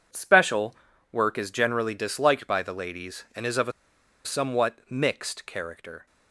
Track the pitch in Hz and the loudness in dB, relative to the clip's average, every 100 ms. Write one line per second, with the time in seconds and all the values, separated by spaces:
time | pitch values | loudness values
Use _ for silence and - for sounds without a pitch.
0 | _ - - 185 180 107 110 - _ _ | _ -16 6 6 8 -2 -2 -8 _ _
1 | _ 120 107 120 98 110 117 117 113 101 | _ 0 2 2 -4 0 2 2 -2 -2
2 | 107 - 147 143 - 98 92 92 90 87 | -6 2 2 2 0 -2 -2 -8 -8 -8
3 | 90 - - - 117 120 120 - _ _ | -12 -14 -16 -8 -4 -2 -2 -6 _ _
4 | _ _ - - 135 120 117 - _ 127 | _ _ -8 -4 -2 0 0 -2 _ -2
5 | 143 - - - - 98 82 82 85 82 | -2 -2 -10 -12 -10 -10 -10 -12 -18 -18
6 | - _ _ | -20 _ _